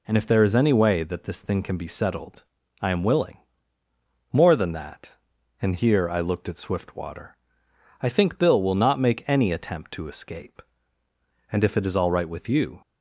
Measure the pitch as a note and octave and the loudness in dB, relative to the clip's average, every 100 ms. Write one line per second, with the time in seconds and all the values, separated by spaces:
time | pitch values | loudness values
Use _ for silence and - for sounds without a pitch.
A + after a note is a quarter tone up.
0 | - A2 - A2 G#2+ A2+ D3+ A#2+ A2 F2+ | 0 -2 2 4 6 4 4 4 4 2
1 | D#2+ F2 - F2+ - G2 F2+ F2+ E2+ - | -2 -6 -8 -10 -4 -4 -2 -6 -6 -4
2 | G2+ F2 - - _ _ _ _ F#2+ F2+ | -4 -4 -12 -20 _ _ _ _ -4 -2
3 | G2 D3 - - _ _ _ _ _ _ | 0 0 -2 -12 _ _ _ _ _ _
4 | _ _ _ C3 F3 D3 F2+ E2 D2+ - | _ _ _ 4 6 6 0 -4 -10 -16
5 | - _ _ _ _ _ G2 F2+ A#2 G2+ | -20 _ _ _ _ _ -4 0 2 2
6 | E2+ F2 E2+ F2+ - E2+ - F2+ - - | 2 -2 -2 -4 -6 -10 -6 -8 -8 -14
7 | D2+ C#2+ - _ _ _ _ _ _ _ | -12 -14 -20 _ _ _ _ _ _ _
8 | B2 - G3 - F3 A#2+ F#2+ F#2+ A#2+ C#3 | -2 0 0 2 2 4 2 2 2 2
9 | B2+ A2+ - C#3 G#2+ E2 - D#2+ - - | 0 0 -2 0 0 -2 -6 -10 -10 -12
10 | D#2 - - E2 - - _ _ _ _ | -10 -10 -12 -14 -14 -20 _ _ _ _
11 | _ _ _ _ _ G#2 G#2 A2+ F#2+ F#2 | _ _ _ _ _ 0 2 0 -2 0
12 | F2 F2 E2 E2 - C#3+ E2+ B1+ _ _ | 0 0 -2 -8 -4 -2 -2 -8 _ _